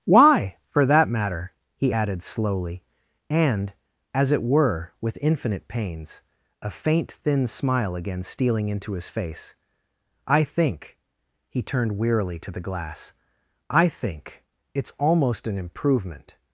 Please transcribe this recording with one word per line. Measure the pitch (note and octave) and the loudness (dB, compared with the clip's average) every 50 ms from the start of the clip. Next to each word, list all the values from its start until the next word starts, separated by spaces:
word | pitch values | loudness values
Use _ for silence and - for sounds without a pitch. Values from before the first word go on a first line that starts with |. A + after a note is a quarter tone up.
| _ | _
'Why, | - F3 A3+ C#4 D4+ D4 G3 G#2+ F#2+ - _ _ | 8 8 8 8 8 6 4 0 -4 -8 _ _
for | _ _ D3 C#3 | _ _ 2 4
that | B2+ D3 D#3 D3+ - | 6 6 6 4 4
matter,' | A#2 A2+ G#2 G2+ F2+ E2 F2 - _ _ _ _ _ | 0 -2 0 -2 -2 -4 -6 -8 _ _ _ _ _
he | _ C#3 B2+ | _ 0 0
added | F#2+ A2+ G#2+ G2+ F#2+ F2 | 2 0 0 0 -2 -4
slowly, | - - - - G#2+ G#2 G2 F#2+ F2+ E2+ F2 F2+ _ _ _ _ _ _ _ _ _ _ | -4 -6 -4 -2 0 0 0 -2 -2 -4 -6 -8 _ _ _ _ _ _ _ _ _ _
and, | D3 E3 E3 C#3+ A2+ G2 G2 G2 - _ _ _ _ _ _ _ - | 0 2 2 2 2 0 -2 -4 -8 _ _ _ _ _ _ _ 0
as | C3+ C#3+ C3 | 0 2 2
it | C#3+ G2+ | 2 0
were, | F#2+ A#2+ C3+ D#3 D3+ A#2+ F2 E2 E2 - _ _ | 2 2 2 4 4 2 0 -2 -6 -10 _ _
with | - A#2 - - | -6 -6 -4 -2
infinite | - D3+ D#3+ - - A#2 G#2 F2+ _ | 0 0 0 0 0 -4 -4 -4 _
pains, | - - A#2+ G#2+ F#2 E2 D#2+ D#2 - - - _ _ _ _ _ _ _ _ | -8 -6 -6 -4 -4 -6 -8 -10 -12 -14 -16 _ _ _ _ _ _ _ _
a | - G#2+ | -10 -10
faint | - - - D#3 D#3 E3+ - - | -10 -4 -2 0 0 0 0 -4
thin | - _ _ D3+ C#3+ C#3 C3 | -12 _ _ 0 2 2 0
smile | A#2+ - - - C3 B2+ B2+ A2 F#2 F2+ | 0 -2 -2 -2 0 0 0 0 -2 -4
again | F2+ F2 G2 F#2 F#2 | -4 -4 -4 -4 -4
stealing | F#2 - - - C3 B2 A2+ A2 G#2+ G#2 | -6 -6 -4 0 0 0 2 0 0 -2
into | G#2 G#2 - - G2+ | -4 -4 -4 -6 -6
his | F2+ - - | -6 -6 -6
face, | - A2 F#2 D#2+ D#2+ - - - - _ _ _ _ _ _ _ _ _ _ _ _ _ _ | -6 -6 -6 -6 -8 -10 -14 -16 -18 _ _ _ _ _ _ _ _ _ _ _ _ _ _
'I | - C#3 D#3 D#3 | 0 2 2 2
think,' | - - - E3+ C3+ F2 D2 - - _ _ _ _ _ _ _ _ _ _ _ _ | 0 0 -2 0 0 -2 -6 -12 -20 _ _ _ _ _ _ _ _ _ _ _ _
he | _ C3 | _ -6
turned | A2 - - C3 A#2+ A2 G#2 | -4 -2 -2 -2 -2 -2 -2
wearily | G2 A2+ A#2 A#2 A2 G2+ F2+ F2 E2 | -2 -2 0 0 0 0 -2 -6 -8
to | - - | -10 -10
the | E2+ - | -10 -8
glass, | E2 G2 F#2 F2 E2 D#2 D#2 - - - _ _ _ _ _ _ _ _ _ _ _ _ | -8 -6 -6 -6 -6 -8 -10 -12 -14 -16 _ _ _ _ _ _ _ _ _ _ _ _
'I | - D#3 F3 E3+ | 2 2 2 2
think, | - - - G2+ D#2+ D#2 _ - - - _ _ _ _ _ _ _ | 0 -4 -6 -6 -6 -8 _ -18 -20 -20 _ _ _ _ _ _ _
it's | C#3+ B2+ - | -6 -6 -6
almost | - - D3 D#3 E3+ E3+ C#3+ B2 A#2 - - | -6 -2 0 2 2 2 2 0 0 -2 -4
an | A2+ G2 | -6 -6
improvement! | G2 F2+ E2+ _ - - C#3+ C#3 A#2 F2+ F#2 D2+ C#2+ - - _ _ _ _ | -4 -6 -8 _ -2 0 2 2 2 0 -6 -10 -12 -16 -20 _ _ _ _